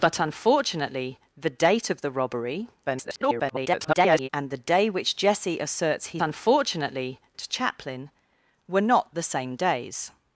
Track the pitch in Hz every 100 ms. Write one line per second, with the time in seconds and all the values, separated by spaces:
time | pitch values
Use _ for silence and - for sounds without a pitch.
0 | 165 - 156 - 220 285 247 170 135 135
1 | 127 131 _ - 147 131 165 226 - 170
2 | 147 131 127 120 120 160 233 _ - 131
3 | - - 269 240 139 135 131 - - 156
4 | 185 156 135 147 139 135 - 175 214 185
5 | - - 196 208 185 160 151 - 165 -
6 | - 165 156 - 220 285 269 170 135 131
7 | 127 127 _ - - - 254 - 143 131
8 | 143 _ _ _ _ _ - 190 214 240
9 | - 165 165 143 127 123 185 131 117 -
10 | - _ _